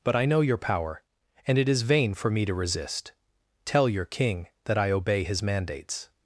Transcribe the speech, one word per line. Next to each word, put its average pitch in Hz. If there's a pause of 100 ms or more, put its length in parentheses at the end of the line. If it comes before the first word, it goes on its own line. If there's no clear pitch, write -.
But 120
I 120
know 156
your 127
power, 82 (440)
and 131
it 135
is 135
vain 120
for 110
me 107
to 98
resist. 87 (540)
Tell 139
your 98
king 98 (180)
that 107
I 101
obey 98
his 90
mandates." 95 (160)